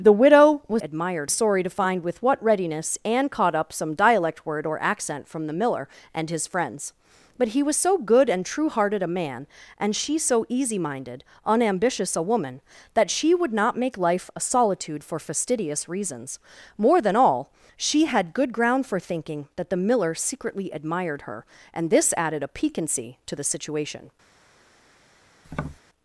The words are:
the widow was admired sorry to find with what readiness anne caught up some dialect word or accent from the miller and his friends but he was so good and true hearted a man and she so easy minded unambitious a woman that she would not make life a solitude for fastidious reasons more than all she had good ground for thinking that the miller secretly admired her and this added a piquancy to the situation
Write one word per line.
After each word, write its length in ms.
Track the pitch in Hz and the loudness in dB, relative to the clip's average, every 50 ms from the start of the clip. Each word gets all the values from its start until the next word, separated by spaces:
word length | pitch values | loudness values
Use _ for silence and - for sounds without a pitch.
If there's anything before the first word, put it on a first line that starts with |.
the 220 | 185 214 208 202 254 | 8 8 8 10 8
widow 400 | 294 294 285 294 302 302 285 - | 10 10 10 10 8 6 2 -4
was 160 | - 214 226 | -4 -4 -4
admired 520 | - 151 147 156 170 185 185 156 147 143 | -4 -4 -6 -4 -4 -2 -2 -4 -4 -4
sorry 320 | - - 233 214 202 185 | -2 0 2 2 2 2
to 60 | 175 180 | 0 -2
find 340 | - - 190 185 185 180 | -2 0 0 0 0 -2
with 200 | 160 175 170 - | -4 -6 -6 0
what 200 | 233 254 277 - | 0 0 0 2
readiness 540 | - 226 214 190 185 165 151 156 160 - - - _ | 2 2 2 2 0 -4 -4 -6 -4 -6 -8 -4 _
anne 240 | 208 226 254 277 277 | -2 0 0 0 -2
caught 260 | - - 202 175 156 | 0 0 0 2 2
up 160 | 156 160 _ | 0 -4 _
some 240 | - - 175 156 156 | -6 -6 -6 -6 0
dialect 520 | 147 202 226 240 202 170 160 156 - _ | 4 4 4 4 4 2 0 -4 -6 _
word 200 | 165 151 151 151 | -6 -6 -4 -4
or 140 | 160 156 - | -4 -4 -2
accent 480 | - 175 208 - - - 151 139 - - | -2 -4 -4 -4 -6 -8 -8 -10 -10 -10
from 180 | - 160 156 | -10 -8 -6
the 60 | 151 | -6
miller 380 | 151 170 226 247 175 123 135 _ - - - _ _ | -4 -2 0 0 -2 -2 -6 _ -16 -20 -20 _ _
and 160 | 160 160 156 | -6 -4 -4
his 160 | 170 156 - | -4 -6 -6
friends 480 | - - 180 165 127 107 147 - - _ _ _ _ _ _ _ _ _ | -4 -4 -4 -4 -4 -6 -10 -14 -14 _ _ _ _ _ _ _ _ _
but 120 | - 247 220 | -2 -2 0
he 140 | 208 277 | 2 0
was 140 | 285 294 285 | 0 2 0
so 220 | - - 359 392 359 | 0 2 2 0 0
good 320 | 233 180 226 254 277 233 | 2 4 6 6 6 4
and 160 | 180 185 180 | 2 -2 -2
true 240 | - - 294 311 302 | -6 -4 -2 -2 0
hearted 320 | - 226 202 202 214 202 | 0 0 0 0 0 -2
a 140 | 185 165 175 | -2 -2 -2
man 300 | 185 170 139 127 117 143 _ - - - - - _ | -4 -4 -4 -6 -10 -12 _ -20 -20 -20 -20 -8 _
and 160 | - 208 208 | -2 -2 -2
she 240 | - - - 294 320 | -2 -4 -2 -2 -2
so 280 | - - 254 226 226 _ | 0 2 0 0 0 _
easy 300 | 247 254 277 233 220 190 | -2 -2 -2 -2 -2 -4
minded 440 | 165 147 139 135 131 123 120 135 - _ - - _ | -4 -4 -6 -8 -10 -12 -14 -16 -18 _ -20 -8 _
unambitious 720 | - 220 240 240 208 190 180 202 254 - - 190 - - | 2 2 4 4 2 2 2 0 0 0 -2 -4 -4 -2
a 60 | 190 | -4
woman 400 | 165 190 233 233 151 131 127 - _ _ - - - _ _ | -2 0 -2 -2 -2 -4 -10 -14 _ _ -20 -20 -20 _ _
that 160 | 233 208 - | 0 0 2
she 240 | - - - 311 359 | 0 0 2 2 4
would 180 | 349 349 269 | 2 2 -2
not 240 | 220 208 202 247 - | 0 0 0 0 0
make 220 | - 247 262 - 202 | -2 -4 -4 -2 0
life 320 | 175 170 175 185 - - _ | 0 0 0 0 -4 -10 _
a 60 | - | -8
solitude 640 | - - - 254 240 208 185 - - - 151 151 - | -6 0 2 2 4 2 0 -2 -6 -10 -10 -10 -8
for 160 | - 175 151 | -8 -10 -8
fastidious 680 | - - 156 - - - 247 226 190 147 147 - - | -8 -6 -6 -6 -2 -2 -2 -2 -2 -4 -6 -6 -8
reasons 520 | - 170 196 208 - 135 120 117 131 - - _ - - - - - _ - | -6 -8 -6 -6 -6 -8 -10 -12 -14 -16 -16 _ -20 -20 -20 -20 -20 _ 2
more 240 | 208 254 339 359 | 4 4 4 4
than 140 | 220 202 180 | 4 2 4
all 340 | 233 262 190 135 123 139 _ _ _ _ _ _ | 4 4 4 4 0 -4 _ _ _ _ _ _
she 300 | _ - - - 302 320 | _ -6 0 2 2 2
had 260 | 294 240 214 185 165 | 2 2 0 -2 0
good 220 | - 240 285 262 208 | -2 -2 -2 -2 0
ground 320 | 226 233 233 247 269 254 | 0 0 2 2 0 -2
for 140 | - 214 175 | -2 -4 -6
thinking 480 | - - 180 165 151 - 156 147 147 _ _ | -4 -4 -6 -6 -6 -8 -10 -10 -10 _ _
that 120 | - 175 _ | -10 -6 _
the 80 | 190 | -2
miller 380 | 180 185 208 254 240 180 160 165 | -2 2 2 2 2 0 -2 -2
secretly 560 | - - - - - - 233 - 196 196 - | -4 -6 -6 -8 -6 -8 -8 -8 -6 -10 -8
admired 520 | - 156 147 156 165 185 185 165 143 139 | -10 -10 -8 -6 -6 -4 -4 -6 -6 -8
her 220 | - - 104 110 - _ - - - - - | -10 -12 -14 -14 -14 _ -20 -20 -20 -14 -6
and 160 | - 165 160 | -6 0 2
this 240 | 214 294 330 - - | 2 4 4 2 -2
added 260 | - 135 151 160 147 | -2 -2 -2 -2 -4
a 60 | - - | -6 -8
piquancy 680 | _ - - 302 - - 165 151 - - 113 117 131 _ _ | _ -4 -4 -4 -2 -4 -4 -4 -4 -6 -6 -12 -18 _ _
to 100 | - - | -12 -10
the 80 | 135 143 | -6 -4
situation 680 | - - 151 - - 147 151 151 - - 127 - - _ _ _ _ _ _ _ _ _ _ _ _ _ _ _ _ _ _ _ _ _ _ _ _ _ _ _ - - - - 71 - _ _ _ _ _ | -6 -6 -6 -6 -6 -4 -4 -4 -6 -10 -14 -18 -20 _ _ _ _ _ _ _ _ _ _ _ _ _ _ _ _ _ _ _ _ _ _ _ _ _ _ _ -12 -10 -10 -10 -10 -12 _ _ _ _ _